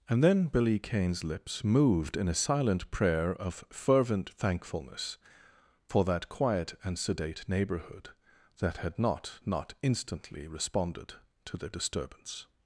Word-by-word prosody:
And 120 +4 +4
then 185 +1 +7
Billy 120 -6 +3
Kane's 90 -6 -1
lips 80 -1 -5
moved 105 - +4
in 100 -3 0
a 85 - 0
silent 100 - +2
prayer 80 +3 +2
of 90 -3 -7
fervent 125 -8 +3
thankfulness 90 -4 -4 0.7
for 100 - +4
that 90 -2 -1
quiet 110 - 0
and 90 -3 -4
sedate 80 -3 -3
neighborhood 95 -3 -3 0.5
that - - -1
had - - -6
not - - -1
not - - -3
instantly 110 - -3
responded 80 +2 -3 0.3
to - - -8
the - - -8
disturbance. - - -5
95 Hz, 135 wpm, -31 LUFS, 85-120 Hz, 0.7 s, then